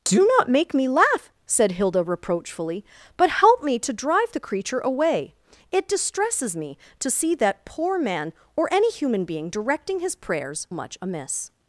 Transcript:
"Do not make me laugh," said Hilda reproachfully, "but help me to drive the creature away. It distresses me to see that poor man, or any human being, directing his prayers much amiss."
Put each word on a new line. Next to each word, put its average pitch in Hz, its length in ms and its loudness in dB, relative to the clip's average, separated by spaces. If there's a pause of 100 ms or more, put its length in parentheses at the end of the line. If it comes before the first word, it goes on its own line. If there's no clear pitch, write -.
"Do 349 220 4 (120)
not - 120 2
make 285 240 2
me 269 140 2
laugh," 359 420 2 (160)
said 208 280 2
Hilda 180 300 0
reproachfully, 170 800 -4 (340)
"but 349 120 4
help 466 340 4
me 277 160 0
to - 140 -4
drive 330 380 0
the - 80 -8
creature 208 400 -6
away. 262 540 0 (380)
It 381 160 0
distresses 392 680 -2
me 151 220 -8 (220)
to 269 100 -4
see 330 260 0
that 214 300 0
poor 359 340 -2
man, 170 340 -2 (220)
or 320 160 0
any 427 200 4
human 226 340 -2
being, 160 240 -6
directing 277 500 -4
his 349 160 -4
prayers 151 560 -6
much 139 300 -10
amiss." 170 500 -8 (180)